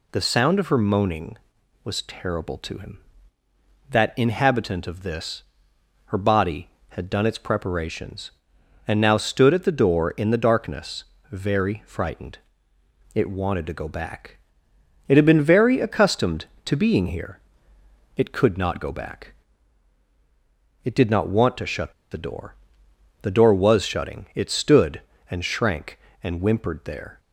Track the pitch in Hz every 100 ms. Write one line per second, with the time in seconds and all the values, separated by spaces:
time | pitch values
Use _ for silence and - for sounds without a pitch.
0 | _ 104 - 120 135 196 180 139 104 101
1 | 98 80 80 - _ _ _ _ - -
2 | - - 92 85 - 67 - 95 98 101
3 | _ _ _ _ _ _ _ _ _ 123
4 | 110 - 117 107 139 123 - 90 92 90
5 | 90 80 - - _ _ _ _ _ _
6 | _ 104 107 107 90 76 - _ _ -
7 | 95 101 113 - - 107 95 87 80 -
8 | - - - _ _ _ _ _ - 107
9 | 107 107 - - 131 180 190 143 101 82
10 | 82 - 107 117 117 113 - 69 - -
11 | - _ _ 95 101 101 95 107 _ -
12 | 85 - 64 - _ _ _ _ _ _
13 | _ 110 101 95 95 95 80 80 80 80
14 | 82 - - _ _ _ _ _ _ _
15 | - 143 156 160 147 185 233 262 226 -
16 | 196 - 98 78 - _ - 139 220 156
17 | 87 82 - - _ _ _ _ _ _
18 | _ - 127 - 123 92 90 - 71 71
19 | - - - _ _ _ _ _ _ _
20 | _ _ _ _ _ _ _ _ 127 127
21 | 113 107 85 98 123 - 87 - 82 _
22 | _ 80 76 - - - _ _ _ _
23 | _ _ 104 101 113 98 101 110 - 87
24 | 73 73 - - 101 - - 143 80 73
25 | _ _ _ 90 87 - 113 78 - -
26 | _ _ 92 87 98 110 92 80 - 71
27 | - - _